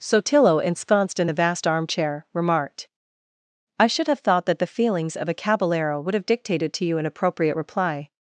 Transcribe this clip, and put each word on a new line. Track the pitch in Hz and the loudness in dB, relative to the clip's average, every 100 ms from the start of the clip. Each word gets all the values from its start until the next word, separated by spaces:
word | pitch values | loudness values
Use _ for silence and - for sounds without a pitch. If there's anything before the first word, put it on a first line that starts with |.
Sotillo, | - 220 - 294 233 156 | 2 0 4 4 6 4
ensconced | 175 175 - 208 196 - | 0 -4 2 2 2 0
in | |
the | 170 | -2
vast | 156 170 175 170 | 0 0 0 0
armchair, | 160 160 - 151 147 - | 0 -2 -2 -2 -4 -6
remarked, | 175 170 160 143 - - _ _ _ _ _ _ _ _ - | -2 0 0 -2 -10 -20 _ _ _ _ _ _ _ _ 0
"I | 226 | 0
should | - 320 | 2 -2
have | - | 0
thought | - 180 175 | 2 2 2
that | 165 | -2
the | 180 - | -2 0
feelings | 233 185 160 170 | 0 0 -4 -4
of | 156 | -6
a | |
caballero | 165 214 214 175 165 156 147 | -4 -2 0 0 0 -2 -2
would | 160 | -4
have | 208 180 | -4 -2
dictated | 233 - 165 156 | -4 -2 -2 -2
to | - | -2
you | 175 160 | -2 -2
an | 156 | -4
appropriate | - 185 - 160 | -2 -2 0 0
reply." | 156 151 - 180 147 147 _ | 0 -4 -4 -4 -4 -10 _